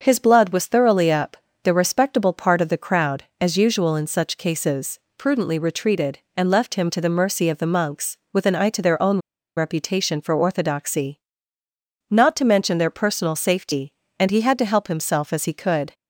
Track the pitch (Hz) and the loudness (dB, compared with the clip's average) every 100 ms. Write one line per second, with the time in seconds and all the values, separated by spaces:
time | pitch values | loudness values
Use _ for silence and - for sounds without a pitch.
0 | - 247 226 233 196 180 - 240 247 196 | 2 2 6 6 4 0 0 2 4 4
1 | 165 156 143 - _ _ 185 175 180 - | 2 0 -2 -10 _ _ 0 2 0 0
2 | 277 247 196 - - 175 165 165 - 180 | 0 2 0 0 0 2 0 -2 -2 -2
3 | 151 139 _ _ 175 170 226 220 170 156 | 0 -4 _ _ -2 2 0 2 0 -2
4 | 151 - 160 - 175 160 165 139 - - | -2 -4 -4 -4 -4 -2 -2 -4 -6 -14
5 | _ _ 277 277 170 160 165 - 220 190 | _ _ -2 -2 -2 -2 -2 -2 -2 0
6 | 143 - _ - 180 196 247 - 170 170 | -2 -6 _ -2 2 2 0 -4 -2 -2
7 | 170 170 190 - 170 151 165 175 156 147 | -2 0 -2 0 -2 -2 -2 -2 -2 -6
8 | - - _ 196 196 175 202 214 175 165 | -10 -12 _ -2 0 0 -2 0 0 0
9 | 190 196 - _ _ - 160 160 - 190 | 0 -2 -4 _ _ -6 -4 -4 -4 -4
10 | - 151 - 156 175 185 165 143 - 156 | -2 -4 -2 0 0 0 -4 -4 -4 -4
11 | 139 143 _ _ _ _ _ _ _ _ | -6 -10 _ _ _ _ _ _ _ _
12 | _ 214 262 - 254 202 190 170 165 - | _ 4 4 4 2 2 2 0 0 0
13 | 208 - 170 156 - 185 - 143 139 _ | -4 -2 -4 -2 -2 -2 -2 -6 -6 _
14 | _ _ 190 214 233 262 214 214 208 160 | _ _ 0 2 0 0 2 0 0 -6
15 | - 156 147 160 - 151 190 160 143 _ | -2 -2 -2 -4 -4 -4 -2 -2 -4 _